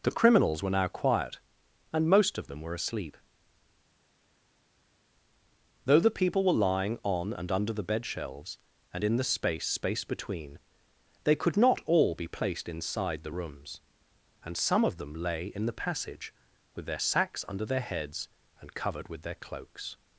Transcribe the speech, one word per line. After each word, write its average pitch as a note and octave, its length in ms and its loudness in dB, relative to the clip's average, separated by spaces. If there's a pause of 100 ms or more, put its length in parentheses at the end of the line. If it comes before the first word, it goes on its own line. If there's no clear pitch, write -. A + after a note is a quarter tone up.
The - 80 2
criminals A2 520 6
were F#2+ 80 2
now F#2+ 160 2
quiet, F#2 500 0 (560)
and D#3+ 160 2
most G3 300 4
of F2 80 -10
them C#2+ 140 -10
were E2 120 -6
asleep. F2 440 -6 (2750)
Though C#3+ 160 8
the G#3+ 100 6
people F#3+ 320 2
were C3+ 240 4
lying F#2+ 360 0
on F#2 280 0
and F2+ 220 -4
under G2+ 180 0
the G2+ 140 -4
bed A2+ 200 -2
shelves C#2+ 520 -8 (360)
and F2+ 120 -2
in A2 140 2
the B2+ 60 0
space - 440 -2
space - 360 -2
between, D#2+ 540 -6 (680)
they A3+ 100 6
could D#3 200 0
not A#3 300 4
all C3+ 300 4
be E2 120 -4
placed - 400 -4
inside E2 560 -4
the D#2 80 -6
rooms, D2+ 520 -8 (640)
and F2 100 -6
some G#3+ 300 2
of A2+ 100 0
them D2+ 180 -8
lay E2+ 340 -2
in G#2 180 -4
the A2+ 80 0
passage - 600 -8 (420)
with E2 100 -6
their D#2 160 -4
sacks - 500 -2
under G2 160 -4
their B2+ 160 -2
heads D#2 480 -6 (320)
and D2 140 -16
covered D2+ 340 -4
with D#2 140 -8
their E2+ 120 -6
cloaks. - 640 -12 (220)